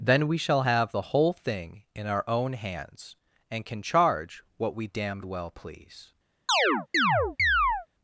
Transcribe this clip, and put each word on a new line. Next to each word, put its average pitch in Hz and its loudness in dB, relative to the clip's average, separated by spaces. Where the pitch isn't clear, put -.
Then 135 4
we 165 0
shall 143 2
have 120 2
the 101 -4
whole 160 4
thing 92 -6
in 107 -8
our 101 0
own 127 -2
hands 92 -10
and 113 -6
can 107 -8
charge 120 2
what 110 -2
we 110 -4
damned 101 -6
well 90 -6
please." - -16